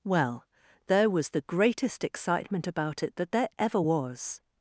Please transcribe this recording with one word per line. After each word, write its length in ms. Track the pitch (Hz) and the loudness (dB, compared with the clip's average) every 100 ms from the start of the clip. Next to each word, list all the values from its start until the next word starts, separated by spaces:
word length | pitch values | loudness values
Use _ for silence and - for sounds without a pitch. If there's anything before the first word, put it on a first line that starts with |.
"Well, 440 | 202 180 127 120 _ _ _ _ - | 2 2 2 -2 _ _ _ _ 2
there 240 | 190 220 | 4 4
was 180 | 185 143 | 2 0
the 160 | 240 | -4
greatest 580 | - 175 226 226 269 - | -2 2 2 2 -4 -4
excitement 640 | - - - 175 - 190 | -6 -4 -2 -2 -2 -4
about 400 | 175 165 151 147 | -4 -2 -4 -2
it 140 | 160 - | -6 -4
that 160 | 175 | -2
there 160 | 220 247 - | 0 -2 -2
ever 240 | 214 208 | 0 2
was. 640 | 160 165 127 123 - - _ _ | 2 0 -2 -8 -12 -14 _ _